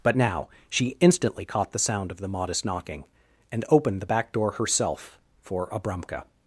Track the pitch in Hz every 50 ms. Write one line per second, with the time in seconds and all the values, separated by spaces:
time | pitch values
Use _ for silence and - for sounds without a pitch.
0 | _ 120 117 131 127 110 90 76 67 - - - - _ - - 123 123 - -
1 | 180 175 170 - - 113 - - 101 - - 107 98 - - 110 - - 110 101
2 | 98 87 85 87 98 95 98 92 92 90 85 - - 107 92 87 - - 80 73
3 | 73 _ _ _ _ _ _ _ _ _ - 113 117 - 156 151 - 123 98 95
4 | 101 98 110 113 113 - - 117 107 104 - - 113 - - - 113 90 73 -
5 | - - - _ _ _ _ _ _ - 95 90 90 - 107 104 - 104 92 87
6 | 80 - - 67 - _ _ _ _